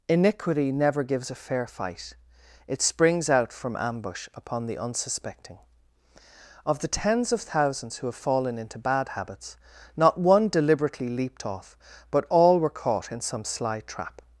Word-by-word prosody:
Iniquity 165 -5 +3
never 145 +1 +2
gives 130 0 -3
a - - -9
fair 125 -2 -4
fight. 90 -5 -9 0.5
It 135 - -5
springs 165 -1 +4
out 125 -4 +4
from 125 -4 -7
ambush 115 -6 -6
upon 120 -1 -7
the 115 - -6
unsuspecting. 120 0 -6 1.1
Of 150 -1 0
the 160 - -3
tens 225 +7 +1
of 235 -3 +1
thousands 135 -6 -1
who 130 - -6
have 120 - -6
fallen 130 -3 -1
into 110 -1 -11
bad 130 +3 -1
habits, 95 - -10 0.4
not 160 +3 +5
one 195 +4 +6
deliberately 150 -7 +1
leaped 130 +1 -5
off, 95 -2 -9 0.3
but 145 -1 +2
all 175 +1 +8
were 155 -2 +1
caught 150 - -3
in 115 0 -8
some 120 -3 -4
sly 110 -1 -3
trap. - - -11
135 Hz, 160 wpm, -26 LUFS, 120-160 Hz, 1.1 s, all